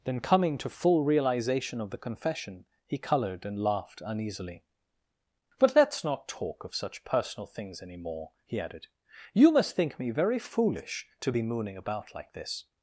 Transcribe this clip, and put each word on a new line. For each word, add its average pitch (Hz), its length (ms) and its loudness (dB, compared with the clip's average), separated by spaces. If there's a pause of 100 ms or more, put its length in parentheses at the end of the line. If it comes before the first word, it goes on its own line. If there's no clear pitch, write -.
Then, 127 160 -4
coming 175 380 4
to 135 120 -8
full 170 340 4
realization 131 760 0
of 104 120 -6
the - 60 -8
confession, 110 680 -6 (220)
he 143 100 -4
colored 101 480 0
and 101 160 -4
laughed 104 420 0
uneasily. 101 600 -8 (960)
"But 262 160 6
let's 294 280 6
not 147 240 -2
talk - 360 -8
of - 100 -12
such - 300 -8
personal - 420 -2
things 95 380 -12
any 90 140 -12
more," 80 340 -8 (120)
he 113 160 -6
added. 82 280 -8 (440)
"You 294 200 8
must 285 240 2
think 160 240 0
me 127 100 -2
very 180 300 0
foolish - 680 -2 (120)
to - 120 0
be 120 140 0
mooning 113 340 -4
about 101 380 -6
like - 160 -12
this." - 320 -10 (200)